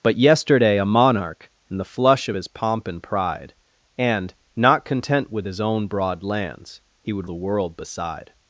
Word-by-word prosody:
But 115 Hz, -2 st, +3 dB
yesterday 135 Hz, -6 st, +6 dB
a 100 Hz, -, +1 dB
monarch, 105 Hz, -6 st, +2 dB, 0.2 s
In 95 Hz, -, -7 dB
the 95 Hz, -, -5 dB
flush 130 Hz, +3 st, +3 dB
of -, -, -3 dB
his 95 Hz, -2 st, -6 dB
pomp 110 Hz, -1 st, -4 dB
and 85 Hz, -2 st, -9 dB
pride, -, -, -4 dB, 0.4 s
And, 105 Hz, -7 st, -1 dB, 0.2 s
not 120 Hz, +3 st, +5 dB
content 140 Hz, +1 st, -1 dB
with 105 Hz, -2 st, -6 dB
his 95 Hz, +1 st, -8 dB
own 110 Hz, -1 st, -1 dB
broad 95 Hz, -3 st, -3 dB
lands, 100 Hz, -3 st, -6 dB, 0.2 s
He 110 Hz, -, -6 dB
would 95 Hz, -3 st, -6 dB
the 90 Hz, -1 st, -10 dB
world 90 Hz, -1 st, -3 dB
beside. -, -, -9 dB
105 Hz, 175 wpm, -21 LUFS, 95-120 Hz, 0.4 s, yesterday